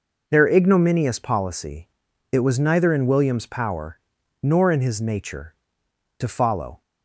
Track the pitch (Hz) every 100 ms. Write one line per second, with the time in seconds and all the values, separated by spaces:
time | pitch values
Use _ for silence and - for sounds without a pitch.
0 | _ _ _ 151 147 185 180 190 170 170
1 | 143 - - 110 95 90 78 73 - _
2 | _ _ _ - 131 127 151 170 170 147
3 | 127 135 139 120 - - 113 85 78 -
4 | _ _ _ _ 135 170 185 151 127 107
5 | 113 104 - 71 76 _ _ _ _ _
6 | _ _ 120 - 120 98 64 67 _ _